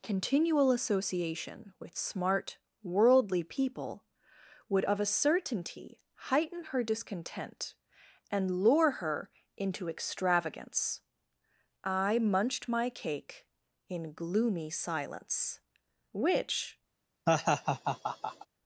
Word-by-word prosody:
Continual 275 - +3
association 195 -4 -2
with - - -14
smart, 190 +1 -1 0.2
worldly 205 -1 +5
people 260 - -4 0.6
would 195 -1 +2
of 205 +1 +1
a - - +2
certainty 255 - 0 0.2
heighten 325 +5 -1
her 255 -5 -1
discontent, 220 -6 -5 0.6
and 190 -2 0
lure 295 +7 +7
her 155 - -4 0.3
into 190 -3 -3
extravagance. 175 0 0 0.8
I 195 +4 +2
munched 220 +4 +1
my 235 +1 +1
cake - - -7 0.4
in 165 -4 -6
gloomy 175 0 0
silence, 160 -4 -2 0.5
which - - 0
205 Hz, 85 wpm, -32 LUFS, 180-255 Hz, 0.8 s, lure